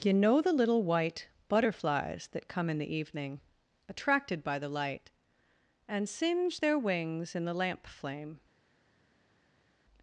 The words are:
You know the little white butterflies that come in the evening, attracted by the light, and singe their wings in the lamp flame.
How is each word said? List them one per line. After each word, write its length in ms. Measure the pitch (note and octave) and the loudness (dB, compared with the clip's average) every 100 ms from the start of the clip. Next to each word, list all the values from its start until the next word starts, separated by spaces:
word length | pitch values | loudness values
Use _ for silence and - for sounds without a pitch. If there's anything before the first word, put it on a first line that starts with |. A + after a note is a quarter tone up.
You 100 | G3+ | 6
know 280 | G3 G#3 C#4 | 6 6 6
the 120 | F4+ | 4
little 280 | D4+ A3+ A#3 | 2 4 4
white 460 | F3+ E3+ E3 - - _ _ | 4 2 2 -4 -18 _ _
butterflies 800 | G#3 A#3+ - D#3 C#3+ - - - | 2 2 0 0 0 -2 -8 -8
that 160 | - - | -10 -6
come 240 | F#3 E3+ | -4 -2
in 80 | D#3 | -2
the 160 | D3 | -2
evening, 440 | D#3 D3+ D3+ C#3 C#3 _ _ _ _ - | -4 -6 -8 -8 -10 _ _ _ _ -16
attracted 560 | - - C#4 C#4 E3 | -6 0 0 0 -6
by 140 | D3 C#3+ | -4 -4
the 120 | C#3+ | -4
light, 420 | D3 C#3+ C3+ - _ _ _ _ _ _ _ - | -4 -4 -6 -14 _ _ _ _ _ _ _ -8
and 220 | G#3 G3+ | -4 -4
singe 520 | - E4 F4 F4+ - | -2 0 2 0 0
their 200 | D4+ D4+ | 0 0
wings 560 | G#3+ F3 D#3+ D#3+ E3+ F3+ | 0 0 -2 -4 -4 -4
in 80 | |
the 100 | E3+ | -4
lamp 320 | E3+ F#3 E3+ - | -2 -2 -4 -12
flame. 540 | - C#3+ C#3+ D3+ D#3 _ _ _ _ _ _ _ _ _ _ _ _ _ _ _ _ | -10 -8 -8 -10 -16 _ _ _ _ _ _ _ _ _ _ _ _ _ _ _ _